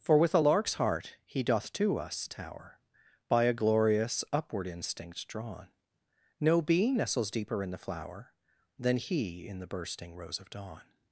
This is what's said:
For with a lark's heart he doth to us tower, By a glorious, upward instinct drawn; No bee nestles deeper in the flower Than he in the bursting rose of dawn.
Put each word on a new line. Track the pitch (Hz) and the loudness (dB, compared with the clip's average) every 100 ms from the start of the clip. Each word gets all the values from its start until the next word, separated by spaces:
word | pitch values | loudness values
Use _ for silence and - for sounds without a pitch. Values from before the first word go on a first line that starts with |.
For | - 151 | 6 6
with | 165 | 6
a | 175 | 6
lark's | 147 175 220 - | 6 4 0 0
heart | 117 85 - - _ | 0 0 -4 -20 _
he | 139 | -2
doth | 123 110 - | 2 0 0
to | - 208 113 | -2 0 0
us | 76 - - | -4 -8 -10
tower, | - 82 82 - - _ _ _ _ _ | -10 -10 -12 -16 -20 _ _ _ _ _
By | 120 | 4
a | 120 | 4
glorious, | 117 110 110 110 107 110 - - | 4 4 6 4 4 0 -4 -2
upward | 151 - 104 90 | -2 -2 -6 -4
instinct | 85 - - 85 - - | -6 -8 -10 -10 -12 -10
drawn; | 107 117 85 - _ _ _ _ _ _ _ | -8 -8 -10 -14 _ _ _ _ _ _ _
No | 156 170 | 2 4
bee | 156 170 226 | 4 2 4
nestles | 254 127 - 107 | 2 0 0 0
deeper | 113 107 107 | -2 -2 -2
in | 95 | -2
the | 90 | -6
flower | - 85 80 90 117 _ _ _ _ - | -6 -6 -8 -12 -16 _ _ _ _ -2
Than | 123 123 | 0 0
he | - 170 98 87 92 | 0 -2 -2 -4 -10
in | 92 | -10
the | 90 | -6
bursting | 92 85 - 85 | -6 -6 -10 -12
rose | 85 85 82 | -10 -10 -10
of | 95 | -10
dawn. | 101 98 82 - _ _ | -12 -12 -14 -18 _ _